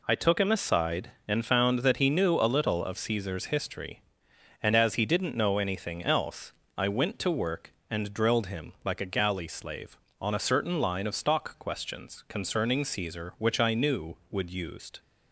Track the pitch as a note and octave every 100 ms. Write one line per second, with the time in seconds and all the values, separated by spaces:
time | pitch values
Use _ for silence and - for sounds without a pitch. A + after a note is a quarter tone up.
0 | - A2+ D#3+ F3 G3 G#3+ - F2+ E2 E2+
1 | - - - G#2+ A2+ B2 B2 B2 C3 B2
2 | C#3 D#3 F#3+ E3+ A#2 C3+ D3 F2 - -
3 | - G#2+ G2 F#2 - D3 - - D#2 -
4 | _ _ _ _ - _ G#2+ A2+ A2+ A2+
5 | G#2+ F3 F#3 A2+ G#2 G2+ G2 F#2+ - E2+
6 | G#2 D3 - - - _ _ - G2 G#2
7 | F3+ - F3+ D3+ E2+ D#2+ - _ _ A2
8 | G2+ G2+ A2 A#2+ F#2+ F2 D#2 - G2 F#2
9 | F#2+ - G#2+ F#2+ E2 - D#2+ C#2 - -
10 | _ _ G#2 G#2 - C3 E3 F3 G2+ F2+
11 | G#2 G2+ - D#3 - - - E2 - -
12 | - - _ G#2+ F#2 A2 A2+ C3 C#3+ -
13 | E2 E2+ E2+ - A2 - A#2 A2+ D3 A#2
14 | D#2+ - _ G2+ F2 F#2 E2 - - -
15 | _ _ _